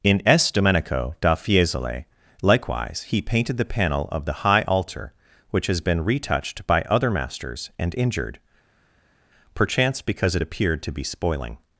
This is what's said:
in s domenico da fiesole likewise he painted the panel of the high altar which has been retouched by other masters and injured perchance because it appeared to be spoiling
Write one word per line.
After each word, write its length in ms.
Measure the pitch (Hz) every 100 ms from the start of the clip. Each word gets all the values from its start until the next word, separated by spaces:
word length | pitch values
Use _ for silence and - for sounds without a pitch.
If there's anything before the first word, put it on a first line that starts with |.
in 160 | 101 98
s 260 | 101 165 -
domenico 600 | 104 98 87 - 67 62 -
da 140 | 85
fiesole 680 | 80 - 95 85 65 62 62 - _ _ _
likewise 640 | 95 120 - 58 57 - -
he 120 | 107
painted 360 | - 113 117 120
the 140 | 117
panel 380 | 117 87 71 -
of 140 | 80
the 160 | 76 69
high 220 | 101 104
altar 500 | - 95 92 - - _ _ _ _
which 160 | 95 -
has 120 | 90
been 240 | 90 85
retouched 640 | 82 135 - 71 - -
by 160 | - 82 -
other 220 | 113 127
masters 580 | 90 62 - 67 58 - -
and 160 | 85
injured 460 | - 123 - 62 - _ _ _ _ _ _ _ _ _ _ _
perchance 480 | - 101 - 127 135
because 340 | - 101 95
it 80 | 90
appeared 400 | 80 - 98 78
to 80 | -
be 100 | 71
spoiling 560 | 71 - 87 73 58 58 _